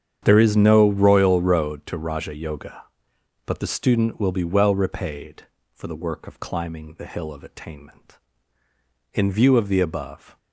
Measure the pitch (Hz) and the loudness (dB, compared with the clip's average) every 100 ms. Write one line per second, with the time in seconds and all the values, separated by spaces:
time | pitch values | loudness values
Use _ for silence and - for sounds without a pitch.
0 | _ _ - 104 113 104 104 110 107 101 | _ _ 4 6 6 4 6 6 4 4
1 | 101 101 95 92 90 87 76 73 - 80 | 6 6 4 2 2 0 0 -8 -10 -8
2 | 80 78 78 76 78 73 - - - _ | -6 -6 -8 -8 -8 -8 -10 -18 -20 _
3 | _ _ _ _ - - 101 - 131 117 | _ _ _ _ -8 -6 -6 -2 0 2
4 | 113 - 98 92 85 98 104 98 95 - | 0 -2 -2 -2 0 2 2 2 -2 -4
5 | 87 73 76 - _ _ _ _ 82 80 | -8 -8 -14 -20 _ _ _ _ -12 -6
6 | 85 80 - - - 87 85 80 78 80 | -6 -8 -12 -14 -8 -6 -6 -10 -14 -14
7 | 85 87 78 73 - - - 73 73 _ | -10 -8 -8 -10 -16 -18 -16 -16 -20 _
8 | _ _ _ _ _ _ _ _ _ _ | _ _ _ _ _ _ _ _ _ _
9 | _ - 98 95 131 123 101 95 85 78 | _ -2 -2 2 4 4 2 0 0 -4
10 | 69 69 - _ _ | -10 -14 -20 _ _